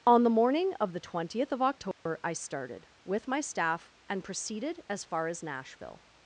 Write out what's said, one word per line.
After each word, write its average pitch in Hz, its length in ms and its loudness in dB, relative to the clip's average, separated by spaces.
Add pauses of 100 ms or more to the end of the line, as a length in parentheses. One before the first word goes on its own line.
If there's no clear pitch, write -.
On 240 160 10
the 240 80 6
morning 269 480 4
of 190 140 0
the 175 60 -4
twentieth 180 520 -2
of 254 100 -2
October 196 600 -2
I 170 100 -2
started, 135 540 -8 (180)
with 196 220 -2
my 262 120 -2
staff, 170 540 -2 (160)
and 196 140 -4
proceeded 226 640 -6
as 202 160 -6
far 160 220 -2
as 170 160 -6
Nashville. 135 580 -10 (240)